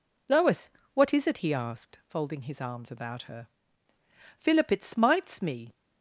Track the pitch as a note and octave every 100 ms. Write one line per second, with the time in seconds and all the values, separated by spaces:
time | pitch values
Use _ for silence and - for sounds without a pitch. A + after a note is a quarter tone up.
0 | _ _ - C#4+ F4 F3 - _ _ -
1 | C#4 C#4+ D4 - E3 C#3 A#2 A#2 - -
2 | _ E3 D3 D3+ B2 C#3+ B2+ A#2+ A#2 A#2
3 | A#2+ B2 - A#2 A2+ _ _ _ _ _
4 | _ _ - _ - D#4+ D#4 G3 - -
5 | A#3 F4 - - F3 A#2+ A#2 _ _ _